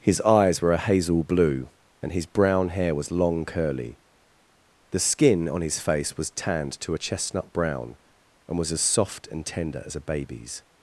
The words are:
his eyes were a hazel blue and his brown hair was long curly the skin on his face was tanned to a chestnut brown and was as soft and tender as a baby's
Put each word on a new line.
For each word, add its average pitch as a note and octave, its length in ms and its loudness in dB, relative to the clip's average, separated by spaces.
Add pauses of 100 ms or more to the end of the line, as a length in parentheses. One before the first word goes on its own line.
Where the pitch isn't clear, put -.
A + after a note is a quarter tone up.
his F#2+ 200 4
eyes G2+ 420 6
were E2+ 80 4
a E2 80 4
hazel E2+ 440 2
blue D2 460 2 (320)
and D2+ 100 -6
his F2 140 -4
brown F#2+ 440 2
hair F2 260 -2
was D2 160 -6
long E2+ 340 0
curly C2+ 540 -4 (880)
the - 100 -4
skin F#2 480 4
on D#2+ 140 -2
his D#2 180 -4
face D2+ 380 -2
was D#2 140 -6
tanned D#2 480 -4
to - 160 -4
a D#2 40 -2
chestnut - 540 -6
brown C2+ 460 -4 (500)
and F2+ 100 -4
was E2 140 -2
as D#2+ 80 -4
soft - 480 0
and D#2 180 -10
tender D#2 400 -6
as D2+ 120 -12
a C#2+ 40 -8
baby's C2+ 640 -8 (200)